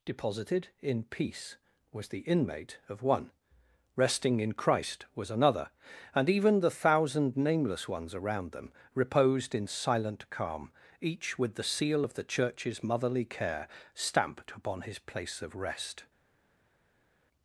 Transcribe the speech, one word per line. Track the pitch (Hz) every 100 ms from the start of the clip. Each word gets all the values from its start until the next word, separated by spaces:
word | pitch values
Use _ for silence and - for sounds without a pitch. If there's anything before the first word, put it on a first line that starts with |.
"Deposited | - 123 113 104 104 180 180 _
in | 143 117
peace," | 113 - 139 - - - _ _ _
was | 110 -
the | 98
inmate | - 175 107 76 - - -
of | 101
one; | 131 113 - _ _ _ _ _ _
"resting | - 127 - 131 120
in | 110
Christ" | - - 117 - - -
was | - 101
another; | 110 143 98 71 _ - - -
and | 139 139
even | 196 208 208
the | 170
thousand | - 165 156 156 147 139 127
nameless | 147 160 127 87 -
ones | 90 82
around | 92 101 104 85
them | 67 69 - -
reposed | 131 127 147 131 131 123
in | 113 101
silent | - - 117 107 104 -
calm, | - 90 78 71 _ - _
each | 165 165 - -
with | 120
the | 104
seal | 107 - 151 151
of | 135
the | -
Church's | - - 123 - 123 110
motherly | 110 117 123 127
care | 117 - 95 76 - - -
stamped | - - - 82 - -
upon | - - 95
his | 95 98
place | - - 87 -
of | 80 95
rest. | 92 - - - - _ _ _ _ _ _ _ _ _ _ _ _ _